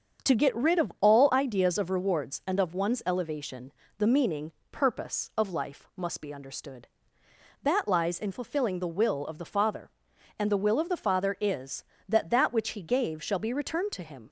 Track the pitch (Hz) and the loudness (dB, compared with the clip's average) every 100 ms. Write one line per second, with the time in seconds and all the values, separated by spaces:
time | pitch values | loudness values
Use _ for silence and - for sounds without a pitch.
0 | _ _ - 233 277 226 285 349 226 - | _ _ 0 4 4 2 0 2 0 2
1 | 214 220 277 254 277 202 185 175 175 185 | 6 6 6 4 0 2 2 0 -2 0
2 | 190 165 135 - - 185 175 180 202 247 | 0 0 -2 -8 -2 0 0 0 -2 0
3 | - 180 160 151 - 127 127 _ _ _ | 0 -2 -2 -6 -6 -10 -12 _ _ _
4 | 208 269 240 151 156 _ _ - 262 - | 2 4 2 0 -6 _ _ -2 0 0
5 | - - - - 202 165 135 143 - - | -8 -8 -6 -2 -2 -2 -4 -10 -18 -6
6 | 175 - 147 143 135 - 147 127 - _ | -6 -6 -10 -10 -10 -12 -12 -14 -18 _
7 | _ _ _ _ - _ 269 381 - 175 | _ _ _ _ -20 _ 0 0 2 2
8 | 170 180 208 190 240 294 233 180 175 165 | 2 -2 -4 -6 -4 0 0 0 -2 2
9 | 226 143 147 156 - 202 214 147 85 _ | 2 2 -4 -8 -4 0 0 -2 -14 _
10 | _ _ - - 208 196 208 240 339 349 | _ _ -20 -4 0 2 4 2 0 0
11 | 208 185 196 196 202 143 135 - _ _ | 0 2 0 0 -2 -2 -6 -12 _ _
12 | - 214 175 240 302 233 - 214 165 254 | 0 0 2 2 2 0 -2 -8 -2 0
13 | 202 156 - 190 220 262 - 320 403 - | 0 -4 -2 -2 0 -2 -2 -2 -2 -6
14 | - 135 113 | -10 -12 -14